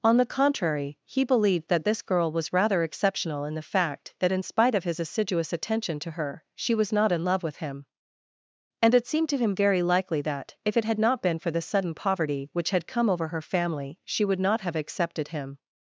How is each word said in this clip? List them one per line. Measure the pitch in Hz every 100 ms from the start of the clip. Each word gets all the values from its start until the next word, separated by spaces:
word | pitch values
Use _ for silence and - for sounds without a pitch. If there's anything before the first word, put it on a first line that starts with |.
On | 226 240
the |
contrary, | 240 - 277 277 170 147 143 -
he | _ -
believed | 262 247 208 175 -
that | 175
this | 180 220
girl | - 180 165
was | 165 160
rather | 180 214 185
exceptional | 165 - 196 - 170 147
in | 147
the | 156
fact | - 196 165 139 - _
that, | 180
in | 190
spite | - - 240
of | 220
his | 170 165
assiduous | 165 - 208 170 165
attention | 165 - 220 - 151
to | 170
her, | 160 147 156 _
she | - -
was | 220 208
not | 208 214
in | 170
love | 180 185
with | 170 -
him; | 147 139 139 _ _ _ _ _ _ _ _ _
and | 226
it | 240 247
seemed | 302 330
to | 269
him | 226
very | 190 202 185
likely | 175 180 190 151
that | 147 143 - _
if | -
it | 226 220
had | 214
not | 220 254
been | 185 165
for | 170
the | 160
sudden | - 202 180
poverty | 156 202 190 151 143 139
which | 175 170
had | 185 -
come | 233 233
over | 175 160
her | 160
family, | - 180 175 151 139 165
she | - -
would | 202 185
not | 190 220
have | 185
accepted | 156 151 - 135 - 147
him. | 156 139 139 _ _